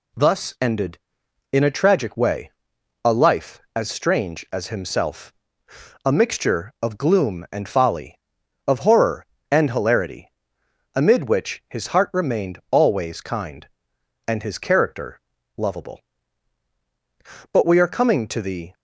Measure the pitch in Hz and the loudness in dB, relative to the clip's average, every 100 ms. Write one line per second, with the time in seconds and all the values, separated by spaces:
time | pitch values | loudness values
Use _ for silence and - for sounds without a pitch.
0 | _ - 147 190 - - 123 110 92 - | _ 0 2 2 -8 -4 -2 -2 -4 -8
1 | _ _ _ _ _ 139 143 - 196 185 | _ _ _ _ _ 0 0 2 2 2
2 | 113 - 113 76 - _ _ _ _ _ | 0 0 0 0 -8 _ _ _ _ _
3 | 117 113 156 92 - - _ 113 113 - | 0 4 4 2 -6 -20 _ -6 -6 -4
4 | 165 175 92 80 - 95 87 104 90 - | -2 -2 -2 -10 -10 -10 -8 -8 -4 -2
5 | 82 - - _ _ _ _ - - _ | -2 -6 -20 _ _ _ _ -20 -20 _
6 | 135 147 233 - 120 87 98 _ 120 104 | 0 2 2 0 -2 -2 -4 _ -6 -2
7 | 151 196 127 87 85 101 101 131 127 85 | 2 2 2 -4 -10 -10 -2 2 2 0
8 | 65 _ _ _ _ _ - 131 151 226 | -10 _ _ _ _ _ -2 0 4 6
9 | 104 73 _ _ _ 151 147 117 107 120 | 4 0 _ _ _ 2 2 0 0 0
10 | 82 65 - _ _ _ _ _ _ 135 | -2 -10 -20 _ _ _ _ _ _ 0
11 | 160 240 117 101 - - _ 117 - 180 | 4 2 2 -2 -2 -14 _ -12 -2 0
12 | 196 180 160 113 95 90 _ 139 147 98 | 0 -2 -2 -4 -6 -10 _ 2 2 0
13 | 85 80 - 113 87 69 - _ _ _ | -6 -10 -8 -8 -8 -12 -20 _ _ _
14 | _ _ - 113 107 95 - 185 107 - | _ _ -6 -4 -6 -10 -2 0 0 -6
15 | 65 - _ _ _ - 104 90 65 50 | -14 -14 _ _ _ -6 -6 -6 -12 -18
16 | _ _ _ _ _ _ _ _ _ _ | _ _ _ _ _ _ _ _ _ _
17 | _ _ - - - 190 165 175 175 - | _ _ -20 -20 0 0 4 4 2 0
18 | 247 156 107 - 95 90 85 _ | 0 0 -2 -6 -6 -8 -10 _